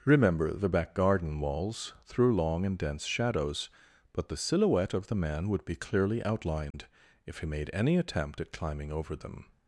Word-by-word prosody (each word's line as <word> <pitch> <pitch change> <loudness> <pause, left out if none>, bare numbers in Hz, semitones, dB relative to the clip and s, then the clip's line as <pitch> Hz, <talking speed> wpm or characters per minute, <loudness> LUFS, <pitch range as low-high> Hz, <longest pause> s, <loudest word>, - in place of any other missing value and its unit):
"Remember, 105 - +6
the 100 +2 0
back 85 -1 0
garden 95 -6 +3
walls 75 +10 -3
threw 125 -1 +4
long 80 +1 +1
and 95 -1 0
dense 75 -3 -4
shadows, 115 -12 0 0.4
but - - -4
the - - -6
silhouette 165 - +3
of 95 +3 -3
the 105 -5 -1
man 80 +3 -2
would 95 -2 0
be 85 - -5
clearly 100 +7 0
outlined 80 -9 -3 0.4
if - - -11
he - - -6
made 75 -2 -5
any 135 - +3
attempt 90 - -2
at - - -7
climbing 75 -1 -6
over 80 0 -5
them. - - -14
90 Hz, 180 wpm, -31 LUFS, 75-110 Hz, 0.4 s, Remember